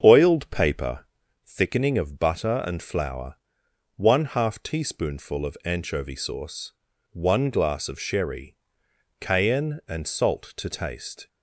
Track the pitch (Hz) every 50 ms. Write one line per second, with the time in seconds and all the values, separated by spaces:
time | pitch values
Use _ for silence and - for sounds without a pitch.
0 | 101 107 117 139 165 180 170 151 - _ - 104 90 76 73 - - 62 64 -
1 | - _ _ _ _ _ _ _ _ - - - 98 - - 120 135 143 135 104
2 | 78 71 73 - 82 80 80 - - 110 117 131 - 87 87 82 - - - 87
3 | 73 67 65 64 64 65 - _ _ _ _ _ _ _ _ _ _ _ _ -
4 | 95 110 123 147 160 131 - 120 117 110 - - _ - - 160 151 - - -
5 | 82 76 71 69 - - 73 71 71 71 71 - - 85 87 87 80 - - 73
6 | 69 69 65 - - - 60 67 71 73 - - - - _ _ _ _ _ _
7 | _ _ _ 87 82 90 95 120 139 139 - 101 82 76 73 71 - - 69 -
8 | - - - 101 92 73 65 64 67 - _ _ _ _ _ _ _ _ _ _
9 | _ _ _ _ - - 98 92 98 110 123 143 151 156 147 160 _ - 80 82
10 | 76 - - - 123 107 78 - - - - - - - - - - 71 60 -
11 | - - - - - _ _ _